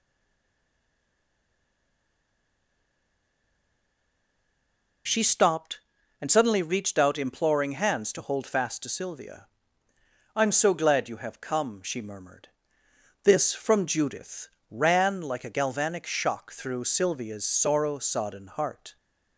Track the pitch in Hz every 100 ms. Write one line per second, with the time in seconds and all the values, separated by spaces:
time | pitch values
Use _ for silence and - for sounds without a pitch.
0 | _ _ _ _ _ _ _ _ _ _
1 | _ _ _ _ _ _ _ _ _ _
2 | _ _ _ _ _ _ _ _ _ _
3 | _ _ _ _ _ _ _ _ _ _
4 | _ _ _ _ _ _ _ _ _ _
5 | - 226 220 - 180 160 - - _ _
6 | _ _ 143 214 233 214 160 190 190 -
7 | 143 147 131 - 160 151 139 135 208 139
8 | 107 - 113 139 - 135 120 - 120 -
9 | 185 147 110 - - _ _ _ _ _
10 | _ _ _ 214 214 180 208 165 156 139
11 | 120 110 120 - - 156 139 101 92 123
12 | 104 101 90 92 - _ _ _ _ _
13 | _ _ - 185 - - - 214 165 156
14 | 147 110 - - - _ _ 107 156 180
15 | 190 196 156 123 123 135 139 127 156 175
16 | - - 151 101 - - 135 123 123 -
17 | 180 143 110 107 - - 151 151 151 143
18 | - 127 104 101 95 - 143 - - _
19 | _ _ _